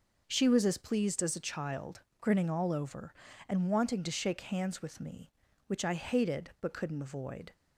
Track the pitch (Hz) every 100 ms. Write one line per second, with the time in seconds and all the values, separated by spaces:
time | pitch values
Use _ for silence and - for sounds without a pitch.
0 | _ _ _ - 262 240 196 - - 220
1 | 208 - 170 170 - - 143 135 - -
2 | _ _ 226 202 170 160 180 151 143 -
3 | - - - - - 190 180 208 240 220
4 | 165 - 196 175 - 185 185 180 160 -
5 | 156 - 175 _ _ _ _ 196 175 175
6 | - 247 220 139 175 - 160 - 156 151
7 | 135 139 131 127 - _ _